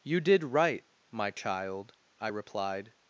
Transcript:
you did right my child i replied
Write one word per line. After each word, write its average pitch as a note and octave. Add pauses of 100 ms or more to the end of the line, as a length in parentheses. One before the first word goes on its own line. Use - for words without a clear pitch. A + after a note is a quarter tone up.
you D#3+
did F3
right C#3+ (280)
my G#2+
child F#2+ (280)
i A2
replied G#2 (180)